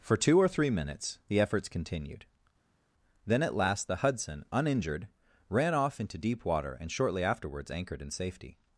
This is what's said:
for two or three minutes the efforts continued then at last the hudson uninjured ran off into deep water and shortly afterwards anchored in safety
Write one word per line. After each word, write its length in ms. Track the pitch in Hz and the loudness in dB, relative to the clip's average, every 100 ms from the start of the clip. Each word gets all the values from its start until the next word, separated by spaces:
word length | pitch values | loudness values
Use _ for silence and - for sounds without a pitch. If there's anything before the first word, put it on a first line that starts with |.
for 160 | - 113 | 2 4
two 240 | - 170 | 6 6
or 60 | 190 | 6
three 240 | - 147 | 4 2
minutes 480 | 98 71 - - - _ | 2 -2 -6 -10 -10 _
the 100 | 104 | 2
efforts 300 | 104 104 - | 4 2 -2
continued 560 | 87 82 85 71 - - _ _ _ _ _ _ _ _ _ - | -6 -4 -6 -6 -12 -16 _ _ _ _ _ _ _ _ _ 0
then 160 | 120 | 0
at 120 | 139 | 2
last 320 | - 95 101 - | 0 0 0 -4
the 100 | 92 | 2
hudson 480 | 139 127 - 76 - | 2 0 -8 -10 -4
uninjured 560 | 123 156 131 82 76 98 _ _ _ _ | 0 2 0 0 -4 -6 _ _ _ _
ran 260 | 104 160 | 0 2
off 260 | 156 139 - | 2 0 -2
into 160 | 104 87 | -8 -2
deep 280 | 107 120 | -2 -2
water 320 | 95 80 69 64 | 0 0 -2 -8
and 120 | 82 | -8
shortly 320 | - 131 92 | 0 0 2
afterwards 460 | 90 117 78 71 71 | 0 -2 -6 -10 -8
anchored 320 | 78 90 71 | -8 -6 -8
in 80 | 71 | -8
safety 480 | - 92 - - - _ | -6 -6 -6 -18 -20 _